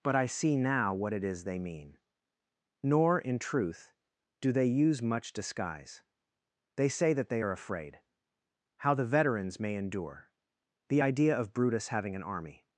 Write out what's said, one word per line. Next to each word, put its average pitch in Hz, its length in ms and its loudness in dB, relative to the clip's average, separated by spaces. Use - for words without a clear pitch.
But 139 120 2
I 131 100 4
see 147 320 0
now 127 360 2
what 101 200 -2
it 98 100 -2
is 92 200 -2
they 92 160 -4
mean: 78 380 -10
nor, 160 380 4
in 123 200 -2
truth, - 540 -2
do 135 120 0
they 131 140 2
use 139 360 2
much 117 320 -2
disguise. 85 720 -8
They 139 140 2
say 160 240 2
that 135 160 -2
they 117 120 0
are 101 120 -2
afraid 82 480 -8
how 143 160 0
the 135 100 0
veterans 117 560 0
may 104 160 -4
endure 95 560 -6
the 143 140 4
idea 139 360 4
of 113 160 -4
Brutus 120 360 0
having 101 260 -4
an 95 80 -8
army. 82 420 -8